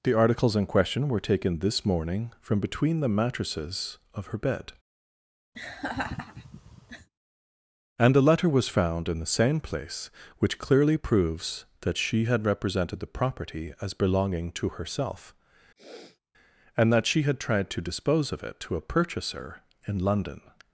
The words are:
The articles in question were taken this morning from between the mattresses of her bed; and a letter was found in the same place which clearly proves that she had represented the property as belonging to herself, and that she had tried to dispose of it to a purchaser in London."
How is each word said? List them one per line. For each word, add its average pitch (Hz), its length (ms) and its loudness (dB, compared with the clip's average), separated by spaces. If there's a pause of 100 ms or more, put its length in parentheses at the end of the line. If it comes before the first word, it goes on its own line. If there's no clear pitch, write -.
The 127 120 2
articles 113 400 4
in 101 100 4
question 113 440 2
were 117 100 0
taken 92 400 0
this 95 260 -2
morning 92 540 -2
from 107 200 0
between 151 420 0
the 139 80 0
mattresses 101 920 -4 (160)
of 101 120 -8
her 110 100 -8
bed; - 360 -4 (3250)
and 123 180 6
a 139 60 8
letter 160 260 6
was 135 220 4
found 85 400 0
in 82 100 -2
the 82 140 -4
same 139 260 2
place - 520 -8 (260)
which - 220 0
clearly 147 360 4
proves 87 680 0 (200)
that 87 140 0
she 113 280 0
had 113 200 0
represented 101 540 0
the - 80 -8
property 82 760 -6
as 98 120 -6
belonging 95 580 0
to - 200 -4
herself, - 600 -8 (1400)
and 113 160 6
that 117 140 4
she - 160 2
had 139 180 0
tried 101 300 -2
to 87 180 -6
dispose 143 460 -2
of - 100 -10
it - 180 -12
to - 140 -6
a 80 60 -4
purchaser - 800 -6 (260)
in 101 120 -2
London." 92 420 0 (320)